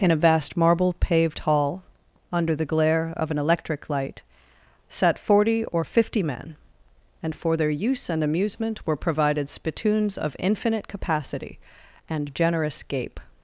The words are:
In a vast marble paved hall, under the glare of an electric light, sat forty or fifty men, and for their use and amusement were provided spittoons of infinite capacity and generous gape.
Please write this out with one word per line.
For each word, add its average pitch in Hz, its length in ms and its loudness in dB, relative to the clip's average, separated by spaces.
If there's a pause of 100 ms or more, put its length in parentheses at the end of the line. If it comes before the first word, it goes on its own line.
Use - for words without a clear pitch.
In 185 80 4
a 165 60 6
vast 160 420 2
marble 170 360 4
paved 165 440 2
hall, 151 460 0 (500)
under 165 220 0
the 160 100 -2
glare 160 500 0
of 156 140 -2
an 151 80 -2
electric 151 500 -2
light, 139 360 -6 (640)
sat - 300 2
forty 214 460 2
or 165 180 -2
fifty - 400 0
men, 151 320 -6 (680)
and 160 140 -6
for 165 200 0
their 156 140 0
use 190 400 -2
and 160 140 0
amusement 202 640 -2
were 156 80 2
provided 147 520 0
spittoons 208 680 -2
of - 220 -4
infinite 220 480 0
capacity - 720 -4 (500)
and 147 260 -4
generous 165 480 0
gape. - 380 -6 (240)